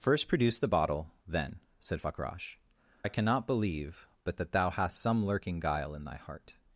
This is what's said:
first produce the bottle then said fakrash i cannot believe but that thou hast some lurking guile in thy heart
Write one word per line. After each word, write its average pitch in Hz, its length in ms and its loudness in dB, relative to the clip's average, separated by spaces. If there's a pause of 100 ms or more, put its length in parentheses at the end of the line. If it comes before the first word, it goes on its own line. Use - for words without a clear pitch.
first 143 260 4
produce 120 300 4
the 139 100 0
bottle 78 440 2 (160)
then 82 320 -4 (200)
said - 220 -4
fakrash 78 560 -6 (460)
i 101 80 -4
cannot 113 380 2
believe 85 600 0 (160)
but 87 140 -2
that 85 160 -4
thou 92 160 4
hast 92 320 -2
some 113 240 2
lurking 95 340 -2
guile 76 340 -2
in 76 120 -10
thy 65 100 -10
heart - 400 -14 (200)